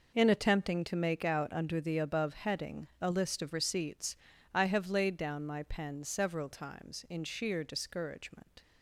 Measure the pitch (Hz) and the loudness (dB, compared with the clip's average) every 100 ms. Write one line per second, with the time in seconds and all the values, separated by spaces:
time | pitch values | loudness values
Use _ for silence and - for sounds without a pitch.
0 | _ 233 226 208 - 202 196 175 170 175 | _ 6 8 8 6 4 4 -2 0 0
1 | 170 165 170 156 147 165 160 165 160 160 | 2 2 2 2 0 -2 0 -2 0 0
2 | 156 160 151 - 214 196 143 147 151 - | 2 2 0 -2 -2 -2 -4 -8 -12 -4
3 | 180 180 180 - 147 160 - 185 151 - | 0 2 0 -2 -4 -2 0 0 -4 -6
4 | - - - - - 180 190 208 180 196 | -8 -8 -18 -20 -4 2 4 2 2 2
5 | 196 175 151 147 151 147 151 - 147 143 | 2 0 -4 -4 -4 -6 -4 -4 -4 -6
6 | 147 - 196 170 139 - 139 - - 165 | -6 0 0 0 -6 -8 -10 -10 -12 -12
7 | - 170 160 - 226 180 147 - - 180 | -8 -6 -6 -4 -2 -2 -4 -6 -6 -6
8 | 160 - - - - - _ _ | -6 -8 -14 -16 -20 -20 _ _